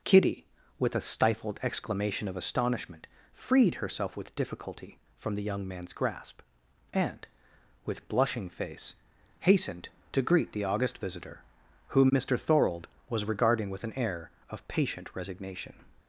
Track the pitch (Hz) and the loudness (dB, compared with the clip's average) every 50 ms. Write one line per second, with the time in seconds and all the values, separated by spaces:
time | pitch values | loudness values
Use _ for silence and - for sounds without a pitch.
0 | _ - - 190 160 120 101 - - _ _ _ _ _ _ - 131 120 - 120 | _ 8 8 8 8 8 0 -2 -12 _ _ _ _ _ _ -2 -2 0 0 -2
1 | - - - - 123 113 110 - - 110 98 - - 123 - - - - 101 98 | -2 -4 0 2 4 4 4 2 -4 -8 -6 -4 -4 -4 -4 -4 -4 -4 -2 -2
2 | 104 107 98 - 110 98 92 95 - - - 135 123 123 123 113 - - 82 80 | 0 -2 -2 -2 -4 -4 -4 -4 -4 -2 0 0 0 0 0 -2 -6 -10 -14 -18
3 | - _ - - - _ _ - - - 254 269 240 175 123 - 113 92 - - | -18 _ -20 -20 -20 _ _ -20 -2 4 6 6 6 6 4 0 -6 -6 -4 -4
4 | 101 95 - 104 95 - _ - 135 - - - - 98 92 - 95 98 - _ | -4 -4 -4 -8 -10 -8 _ -4 -4 -4 -4 -8 -8 -10 -10 -10 -14 -16 -16 _
5 | _ _ _ _ - 113 104 104 101 104 101 98 98 95 92 90 87 - - - | _ _ _ _ -4 -4 -2 -2 -2 -4 -4 -4 -4 -6 -6 -8 -8 -10 -4 -2
6 | 131 117 95 - - - - - _ _ _ _ _ _ _ _ _ _ - 196 | -2 -2 -2 -4 -14 -16 -18 -18 _ _ _ _ _ _ _ _ _ _ -2 0
7 | 180 110 - - - - _ _ _ _ _ _ _ _ _ _ _ - 98 - | 0 0 -4 -10 -18 -20 _ _ _ _ _ _ _ _ _ _ _ -6 -6 -6
8 | - _ 107 113 135 - - 123 95 87 - - 101 82 76 - - - - _ | -6 _ 2 2 2 2 0 -6 -6 -8 -6 -6 -8 -8 -6 -10 -12 -12 -14 _
9 | _ _ _ _ _ _ _ _ - 175 202 - - - 87 87 - - _ _ | _ _ _ _ _ _ _ _ 4 4 4 4 4 -4 -6 -8 -12 -16 _ _
10 | _ _ - 139 127 - 170 165 113 - - 107 101 95 101 110 127 120 - - | _ _ -2 -2 2 4 2 2 2 0 -4 -4 -2 0 0 0 0 -2 -4 -6
11 | - 92 - 87 76 - - - - _ _ _ - _ _ _ _ - - 135 | -8 -6 -6 -8 -10 -12 -16 -16 -20 _ _ _ -20 _ _ _ _ 0 4 4
12 | 135 131 131 131 - - 131 113 - - 156 151 123 95 85 85 - - _ - | 6 6 4 2 2 0 -2 -2 2 2 4 4 4 2 0 -4 -10 -14 _ -20
13 | _ - 123 110 104 104 107 101 120 113 120 113 107 98 95 - - 110 - 135 | _ -4 -4 -2 -2 -2 0 2 4 4 4 2 0 -4 -6 -6 -8 -6 -4 -2
14 | 123 104 90 85 82 - _ _ _ - - - _ - - 165 143 - - - | -2 -2 -2 -6 -10 -14 _ _ _ -12 -12 -10 _ -4 -2 -2 -2 -2 -4 -10
15 | 95 - - 95 90 98 92 98 98 98 92 - - - - - - - - - | -12 -10 -8 -8 -8 -8 -8 -8 -10 -10 -10 -10 -12 -14 -16 -20 -20 -20 -20 -20
16 | _ | _